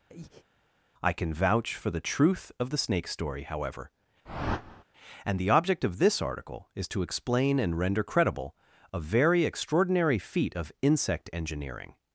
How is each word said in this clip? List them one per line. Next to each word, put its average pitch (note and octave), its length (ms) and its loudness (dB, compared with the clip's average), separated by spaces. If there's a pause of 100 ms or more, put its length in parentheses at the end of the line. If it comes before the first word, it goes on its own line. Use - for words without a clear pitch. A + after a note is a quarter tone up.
(1040)
I F2 100 2
can E2 200 -2
vouch F#2 420 0
for - 160 -4
the E2 100 -4
truth - 580 2
of B2+ 120 -4
the D3 60 -2
snake F#2 300 0
story, C#2+ 360 -6
however, C#2 480 -6 (1300)
and G2 140 0
the F#2 120 2
object E3+ 340 4
of F#2 140 -2
this F3+ 240 4
article B1+ 520 -6
is G2 140 -6
to F#2+ 140 -2
explain C3 560 0
and E2+ 200 0
render G2 240 2
credible C#2 520 0 (380)
a F2 80 -4
very C#3+ 440 4
extraordinary E3 760 2
feat - 360 -2
of E2+ 180 -4 (100)
insect C#3 500 2
engineering. C#2+ 640 -6 (200)